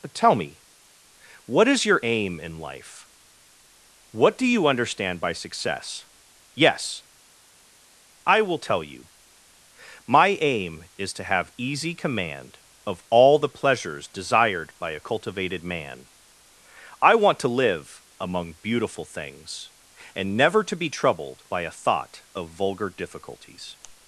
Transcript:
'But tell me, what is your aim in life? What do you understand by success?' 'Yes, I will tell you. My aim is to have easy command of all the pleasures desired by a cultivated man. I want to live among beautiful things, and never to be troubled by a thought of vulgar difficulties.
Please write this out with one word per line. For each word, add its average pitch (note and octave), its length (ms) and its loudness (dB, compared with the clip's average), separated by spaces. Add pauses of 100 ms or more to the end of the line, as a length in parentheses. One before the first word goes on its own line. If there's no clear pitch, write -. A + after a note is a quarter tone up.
'But C3+ 120 -14
tell A3 220 6
me, E2 260 -6 (840)
what E3+ 220 4
is C4+ 180 2
your G3 160 2
aim G#2 380 -2
in E2 180 -12
life? C#2 500 -16 (1040)
What D#3 260 4
do B3+ 80 0
you A3+ 220 4
understand A2 520 0
by E2+ 140 -2
success?' - 720 -8 (500)
'Yes, - 480 2 (1200)
I G3+ 160 4
will F3+ 180 -2
tell F#2 240 -2
you. B1+ 260 -18 (1000)
My D#3 220 6 (120)
aim F2+ 440 -2 (120)
is G2 160 -8
to - 100 -12
have F2+ 340 -2
easy C#3+ 360 -6
command F2 640 -8 (280)
of F#2+ 240 -8
all C3 260 8
the C#3+ 180 -2
pleasures F2 520 -2
desired G2 720 0
by E2+ 120 -6
a D2+ 80 -8
cultivated F#2+ 640 -6
man. D2 440 -10 (920)
I F#3 140 8
want G3+ 260 2
to A#2+ 140 -2
live G2 480 -2 (160)
among F2+ 420 -6
beautiful G#2+ 440 -4
things, D2 680 -16 (440)
and F#2+ 200 -4
never F3 280 4
to - 120 -6
be E3 140 -6
troubled E2 600 -2
by F2+ 120 -6
a D#2+ 160 -10
thought - 460 -4 (120)
of F2 140 -8
vulgar G2 400 -4
difficulties. - 880 -16 (300)